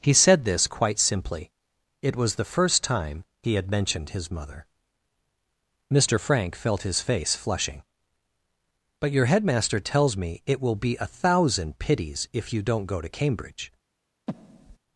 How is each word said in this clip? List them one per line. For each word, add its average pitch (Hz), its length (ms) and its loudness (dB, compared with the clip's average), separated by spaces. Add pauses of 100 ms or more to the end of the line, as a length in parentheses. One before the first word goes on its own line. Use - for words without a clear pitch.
He 147 120 4
said 170 320 8
this 90 200 2
quite 107 320 -2
simply. - 540 -2 (500)
It 139 140 -2
was 117 200 0
the - 100 -2
first - 380 2
time 82 400 -4 (200)
he 117 100 0
had 95 160 0
mentioned 98 420 -2
his 90 200 -8
mother. 73 340 -10 (1300)
Mister 135 280 4
Frank 110 360 0
felt 104 280 -2
his 92 180 -2
face 101 340 -2
flushing. 73 480 -4 (1200)
"But 147 100 0
your 135 140 4
headmaster 131 560 2
tells 143 360 2
me 87 300 -6
it 135 140 0
will 117 160 0
be 120 200 -2
a 107 100 -6
thousand 156 760 0
pities 87 520 -2
if 113 200 -6
you 107 100 -2
don't 110 240 -2
go 90 140 -4
to - 80 -8
Cambridge. - 640 -4 (1200)